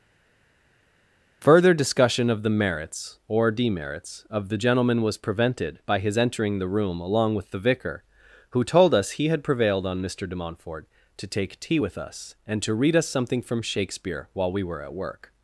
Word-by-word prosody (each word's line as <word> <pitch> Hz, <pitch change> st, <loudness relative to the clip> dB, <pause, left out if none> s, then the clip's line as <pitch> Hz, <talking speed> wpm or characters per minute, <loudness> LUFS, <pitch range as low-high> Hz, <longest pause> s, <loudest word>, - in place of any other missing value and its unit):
Further 180 Hz, +5 st, +9 dB
discussion 125 Hz, -5 st, +3 dB
of 110 Hz, -2 st, -2 dB
the 110 Hz, -1 st, +1 dB
merits 85 Hz, -7 st, -3 dB
or 115 Hz, +1 st, +2 dB
demerits 105 Hz, -, -4 dB
of 105 Hz, -2 st, -4 dB
the 110 Hz, -, -3 dB
gentleman 120 Hz, 0 st, +2 dB
was 105 Hz, -2 st, -1 dB
prevented 120 Hz, +1 st, -2 dB
by 100 Hz, -, +1 dB
his 105 Hz, +2 st, -2 dB
entering 115 Hz, -4 st, 0 dB
the 95 Hz, -1 st, -3 dB
room 95 Hz, -4 st, -2 dB
along 110 Hz, +4 st, +1 dB
with 105 Hz, 0 st, -6 dB
the 100 Hz, -, -7 dB
vicar, 125 Hz, +6 st, -1 dB, 0.5 s
who 125 Hz, -1 st, +1 dB
told 175 Hz, +5 st, +6 dB
us 100 Hz, -1 st, +2 dB
he 150 Hz, -, -1 dB
had 160 Hz, -2 st, 0 dB
prevailed 105 Hz, -10 st, +1 dB
on 95 Hz, -1 st, -4 dB
Mister 95 Hz, +1 st, -6 dB
De 95 Hz, -1 st, -8 dB
Montfort 85 Hz, -2 st, -10 dB, 0.3 s
to -, -, -9 dB
take -, -, -5 dB
tea -, -, 0 dB
with -, -, -2 dB
us -, -, -11 dB
and 105 Hz, 0 st, -4 dB
to 110 Hz, +2 st, -1 dB
read 140 Hz, +9 st, +2 dB
us 165 Hz, -1 st, +4 dB
something 125 Hz, -4 st, -2 dB
from 115 Hz, -1 st, -4 dB
Shakespeare 100 Hz, -3 st, -5 dB
while 90 Hz, -2 st, -2 dB
we 100 Hz, 0 st, -3 dB
were 85 Hz, -1 st, -7 dB
at -, -, -12 dB
work. -, -, -10 dB
110 Hz, 185 wpm, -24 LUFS, 95-125 Hz, 0.5 s, Further